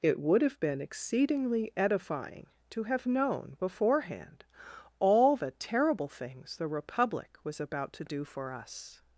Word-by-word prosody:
It - - +3
would - - +5
have 285 -3 +1
been 145 -3 -1
exceedingly 240 - 0
edifying 200 -1 -1 0.2
to 225 - -4
have 255 +2 -2
known 255 - 0
beforehand 215 +10 -1 0.6
all 230 +9 +8
the 140 - -4
terrible 235 - 0
things 130 0 -11
the 165 -2 -4
republic 155 +11 -2
was 150 +1 -7
about 140 -2 -5
to 165 - -10
do 145 -1 -6
for 135 -2 -8
us. 125 -3 -12
205 Hz, 145 wpm, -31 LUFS, -, 0.6 s, all